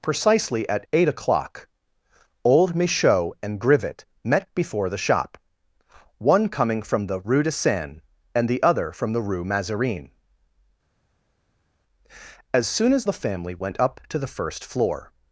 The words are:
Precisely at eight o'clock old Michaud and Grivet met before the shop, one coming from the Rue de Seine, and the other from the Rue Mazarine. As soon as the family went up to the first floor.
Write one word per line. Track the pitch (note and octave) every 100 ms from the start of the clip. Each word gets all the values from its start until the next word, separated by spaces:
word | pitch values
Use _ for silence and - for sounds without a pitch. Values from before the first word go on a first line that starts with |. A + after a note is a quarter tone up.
Precisely | - C#3+ G#3+ A3 - A2+ -
at | G2+ -
eight | D#3+ E3
o'clock | - - F2 C2+ - - _ _ _ _ _ _ _
old | B2 C#3+ F#3
Michaud | E3 F3 - C#3+ G2 E2+ -
and | G#2 G#2
Grivet | A#2 C#3+ F#2+ - _ _
met | A2+ D#3 -
before | - E3+ G#2 F#2+
the | G2
shop, | - G2 - - _ _ _ _ _ - _ _
one | A2+ F#3+ A3
coming | - A#2 A2
from | G#2 A2+ G2
the | F#2+
Rue | F#2+ C#3
de | D3+
Seine, | D3 D3 G2 D2 D#2 _ _ _
and | A#2+ A#2
the | B2
other | D#3+ C3+ D#2+
from | - A2+
the | A#2
Rue | G2+ F2+
Mazarine. | F2+ G2+ F#2+ G#2+ B2+ F#2 C#2 _ _ _ _ _ _ _ _ _ _ _ _ _ _ _ _ _ _ _ _ - - - _
As | B2+ A#2
soon | - A#3
as | C4+
the | G3+
family | - A#2+ F#2 F2
went | F2 F#2+ -
up | B2+ - -
to | D3+
the | C3+
first | - D#2+ -
floor. | - B2 G#2+ D2 - _ _